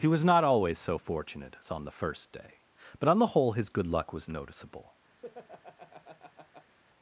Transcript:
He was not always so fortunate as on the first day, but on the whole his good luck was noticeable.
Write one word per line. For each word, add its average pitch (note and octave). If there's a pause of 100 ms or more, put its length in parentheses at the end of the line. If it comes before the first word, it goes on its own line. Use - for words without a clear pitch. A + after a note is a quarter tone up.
He D#3
was D#3+
not E3+
always G#2+
so E2+
fortunate D2+
as -
on D#2
the C#2
first -
day, - (400)
but C3+
on G3
the A#3+
whole C3
his G#2
good G2
luck E2
was E2
noticeable. - (2000)